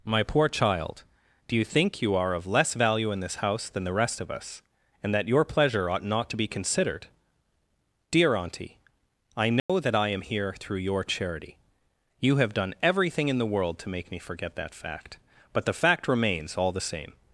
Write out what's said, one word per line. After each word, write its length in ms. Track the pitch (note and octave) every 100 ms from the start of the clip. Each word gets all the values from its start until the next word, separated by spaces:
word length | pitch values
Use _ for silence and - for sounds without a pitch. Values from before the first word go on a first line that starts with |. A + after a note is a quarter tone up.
My 180 | - A2
poor 260 | G#2 D3 D3+
child, 540 | - A2+ F2+ D#2 - - _ _ _ -
do 80 |
you 80 | A2+
think 380 | G#2+ D3+ G3 -
you 140 | A2
are 180 | F#2+ F#2
of 140 | F2 F2+
less 260 | A2+ D#3
value 380 | A#2 A#2 A2 A2
in 80 | G2
this 160 | F2+
house 340 | - G#2 A2 -
than 140 | G2+
the 100 | F2+
rest 260 | F#2+ A#2 -
of 120 | F2+
us, 320 | - - - _ _ _ _
and 100 | G#2
that 140 | G#2 F#2+
your 180 | C3
pleasure 460 | D#3+ - C#3+ A2+ F2+
ought 120 | F#2+
not 240 | G2 G#2+ A2+
to 60 | A2
be 100 | A2
considered?'' 580 | G2 F#2 - D#3 D2+ - _ _ _ _ _ _ _ _ _ _
Dear 220 | E3 E3+
auntie, 460 | G#2+ F2 - F2+ - _ _ _ _ _ -
I 140 | A2
know 280 | A#2 - F#3
that 140 | C3
I 140 | A2 G#2
am 160 | G2
here 320 | - G#2+ G2+ -
through 220 | - G2
your 240 | F#2+ G2
charity. 560 | F#2 - F#2 E2 - _ _ _ _ _ _ _
You 180 | B2+ C#3
have 180 | A#2
done 180 | G#2+ F#2+ -
everything 460 | E3 F#3 F3+ - D3
in 100 | C3
the 140 | A2+
world 260 | G#2 F2+ D#2+
to 100 | -
make 200 | F2+ -
me 80 | F2+
forget 380 | - F2 F2
that 180 | - D#2+
fact, 460 | - D#2+ D#2 - - _ _ _
but 140 | A2+ -
the 120 | -
fact 280 | E3 F3 -
remains 500 | B2 A2+ E2+ D#2 -
all 140 | F#2
the 100 | F#2
same. 320 | - E2 - _ _